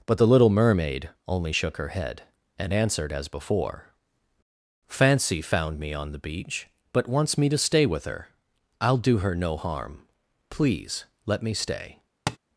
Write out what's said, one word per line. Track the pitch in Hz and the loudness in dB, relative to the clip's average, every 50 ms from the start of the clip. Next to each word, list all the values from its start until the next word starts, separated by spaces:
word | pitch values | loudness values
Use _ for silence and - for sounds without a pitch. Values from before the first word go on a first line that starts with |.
| _ | _
But | - 113 | 0 4
the | - 117 | 4 6
little | 110 127 131 120 110 | 8 8 8 8 8
mermaid | 98 104 117 117 104 90 80 73 67 67 76 - _ _ _ | 8 6 6 6 4 4 2 -2 -4 -6 -8 -10 _ _ _
only | - 92 92 85 80 | -4 -4 -2 -2 -2
shook | 78 - - 80 - | -2 -2 -4 -4 -4
her | - 78 | -6 -8
head, | - - 95 78 60 62 - - _ _ _ _ _ _ | -6 -6 -6 -6 -6 -8 -10 -16 _ _ _ _ _ _
and | - 95 87 95 | -8 -4 -2 0
answered | 107 110 107 - - 78 73 | 0 0 0 -2 -4 -4 -4
as | 76 71 71 | -6 -6 -8
before, | - - 71 - - 104 95 69 55 - - - _ _ _ _ _ _ _ _ _ _ _ _ _ _ _ _ _ _ _ _ | -8 -10 -12 -4 -2 -2 -2 -2 -4 -8 -12 -18 _ _ _ _ _ _ _ _ _ _ _ _ _ _ _ _ _ _ _ _
"Fancy | _ - - 135 135 139 127 - - 98 78 | _ 2 4 4 4 4 2 2 -2 -4 -4
found | 78 - - 87 80 78 80 | -2 -2 -2 0 0 -2 -6
me | 73 78 76 76 | -6 -6 -6 -6
on | 73 73 73 | -6 -8 -8
the | 73 | -10
beach, | 73 - 76 80 87 82 - - - - _ _ _ _ _ | -10 -10 -8 -8 -8 -8 -8 -10 -12 -12 _ _ _ _ _
but | - 123 - | -2 -2 -2
wants | - 123 143 151 151 - | 0 0 0 0 0 2
me | - 147 143 | 0 2 2
to | 147 | 2
stay | 143 - - - 156 147 | 0 0 2 2 2 4
with | 113 80 71 - | 2 0 -2 -4
her. | - - - - _ _ _ _ _ _ _ _ _ _ _ | -8 -10 -10 -12 _ _ _ _ _ _ _ _ _ _ _
I'll | 107 120 131 | 0 2 2
do | 127 104 131 120 | 2 4 2 2
her | 101 90 101 87 | 4 2 0 -2
no | 87 90 85 78 | 0 -2 -2 -4
harm: | 73 - 90 78 67 55 - - - _ _ _ _ _ _ _ _ _ _ | -4 -4 -6 -6 -6 -8 -10 -14 -18 _ _ _ _ _ _ _ _ _ _
please, | - - 156 135 98 64 50 - - - - _ _ _ _ | -4 0 0 0 0 -2 -6 -10 -10 -10 -10 _ _ _ _
let | - 104 - | -4 -4 -2
me | 110 113 104 | -2 -4 -4
stay." | - - - 90 - 87 - - _ _ _ _ _ _ - - _ _ _ _ | -4 -4 -6 -6 -8 -8 -14 -18 _ _ _ _ _ _ -8 -8 _ _ _ _